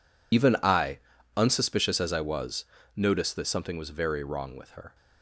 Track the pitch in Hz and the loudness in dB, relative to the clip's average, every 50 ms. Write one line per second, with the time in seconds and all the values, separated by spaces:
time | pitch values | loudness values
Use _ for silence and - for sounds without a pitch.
0 | _ _ _ _ _ _ 117 117 131 135 110 - - 98 92 87 76 69 69 - | _ _ _ _ _ _ 2 6 6 6 4 4 4 4 4 4 2 0 -4 -10
1 | _ _ _ _ _ _ _ 98 110 123 - - - - - 104 - - 90 - | _ _ _ _ _ _ _ 2 2 2 2 0 -2 0 0 0 0 0 0 -2
2 | 90 80 85 80 78 76 78 71 64 64 - - - _ _ - - _ _ 104 | -2 -2 -2 -2 -2 -2 -4 -4 -4 -6 -8 -10 -10 _ _ -20 -20 _ _ 0
3 | 101 104 98 82 85 - - - 76 - - 92 85 - 87 82 78 73 76 78 | 2 2 4 2 0 -2 -4 -4 -6 -2 -4 -4 -4 -4 -6 -6 -8 -8 -4 -2
4 | 82 80 78 73 71 69 73 71 69 67 65 64 - - - - - - _ _ | -2 -2 -2 -2 -4 -4 -6 -6 -6 -8 -12 -16 -18 -18 -20 -20 -20 -20 _ _
5 | _ _ _ _ | _ _ _ _